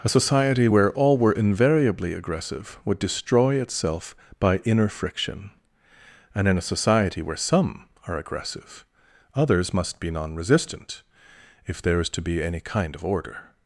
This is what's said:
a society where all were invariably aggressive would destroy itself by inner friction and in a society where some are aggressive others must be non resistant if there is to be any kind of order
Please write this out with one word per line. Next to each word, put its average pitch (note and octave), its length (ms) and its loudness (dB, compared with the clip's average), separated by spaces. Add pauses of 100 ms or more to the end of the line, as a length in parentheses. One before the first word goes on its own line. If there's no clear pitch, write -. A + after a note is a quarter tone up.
a - 60 0
society C3 640 2
where G2+ 240 6
all C#3 260 2
were A2+ 160 4
invariably G#2 800 2
aggressive E2 720 -10
would G2 140 0
destroy B2+ 600 2
itself E2 560 -6 (240)
by F#2+ 200 2
inner A2 300 2
friction - 600 -8 (840)
and G2+ 120 2
in F#2+ 80 4
a F2+ 140 -2
society G2+ 540 0
where D#2+ 180 -6
some - 480 0 (180)
are E2+ 120 -4
aggressive - 680 -12 (480)
others G#2+ 400 2
must F2+ 260 -4
be E2+ 120 -6
non D#2 200 -8
resistant E2 680 -2 (640)
if - 160 -8
there F2 180 2
is E2+ 120 -2
to - 100 -6
be E2+ 220 -2
any E2+ 160 -4
kind E2 360 -4
of D#2+ 80 -12
order - 520 -6 (100)